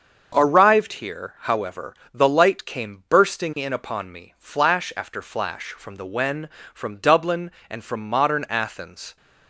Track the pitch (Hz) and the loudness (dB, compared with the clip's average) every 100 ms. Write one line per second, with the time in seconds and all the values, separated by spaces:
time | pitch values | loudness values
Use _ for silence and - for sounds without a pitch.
0 | _ _ _ - 147 165 208 214 208 - | _ _ _ 2 4 6 6 6 0 -12
1 | 101 85 92 - - 110 95 90 73 _ | -12 -10 -14 -10 -4 -2 -2 -8 -14 _
2 | _ 120 139 147 185 190 - 139 107 98 | _ 2 4 6 4 2 -12 -12 -12 -14
3 | _ 175 196 - 165 151 135 127 - 110 | _ 4 4 0 -8 -6 -6 -6 -6 -8
4 | 95 87 87 _ - 143 151 180 - - | -8 -16 -20 _ -10 2 2 2 -2 -10
5 | 101 104 - 113 92 90 - - - 98 | -10 -10 -8 -4 -4 -6 -14 -14 -16 -12
6 | 95 110 135 147 156 - - - 117 101 | -8 -4 -4 -4 -10 -16 -20 -10 -10 0
7 | 143 160 170 175 175 - _ 113 - 113 | 4 4 2 -4 -6 -16 _ -12 -8 -8
8 | 107 120 147 151 139 113 110 - 87 90 | -2 0 2 0 -2 -4 -4 -8 -16 -16
9 | - _ _ _ | -20 _ _ _